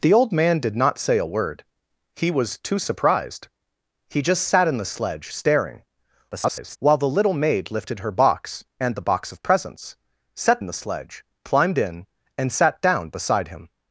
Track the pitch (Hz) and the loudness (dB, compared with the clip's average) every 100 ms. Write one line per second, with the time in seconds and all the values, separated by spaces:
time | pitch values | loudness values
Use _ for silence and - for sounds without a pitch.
0 | 156 214 247 160 170 165 120 107 135 - | 6 4 4 2 2 2 0 2 2 2
1 | - 113 82 101 87 73 _ _ _ _ | 0 2 2 -2 -4 -6 _ _ _ _
2 | _ - 170 151 113 - - 202 - - | _ -4 -2 0 -2 -6 -4 -4 -2 0
3 | 147 160 64 - - _ _ _ _ _ | 2 2 -4 -14 -18 _ _ _ _ _
4 | _ 147 139 180 - 185 175 127 95 - | _ -2 0 0 2 2 4 0 -4 -4
5 | 107 78 - - 151 147 82 58 _ _ | -4 -4 -10 -2 2 2 0 -10 _ _
6 | _ _ _ 98 - - - - 139 147 | _ _ _ -4 -4 -4 -14 0 2 4
7 | 139 156 208 160 151 107 90 107 - 107 | 2 2 0 2 0 0 -2 -6 -6 -6
8 | 107 95 131 85 - - - _ 123 104 | -4 2 2 2 -6 -16 -18 _ -4 -2
9 | 95 92 - - - 185 - - - - | -2 -2 -4 -12 0 0 0 -16 -20 -20
10 | _ _ _ - - 127 92 - 107 85 | _ _ _ -2 0 0 -2 -8 -6 -8
11 | 67 - _ _ - 139 175 147 98 85 | -8 -18 _ _ 0 2 2 0 -2 -4
12 | - _ _ - 131 - 160 - 185 156 | -16 _ _ -4 -4 2 2 4 0 0
13 | 82 - - 107 87 82 82 _ _ | -4 -8 0 0 0 -12 -16 _ _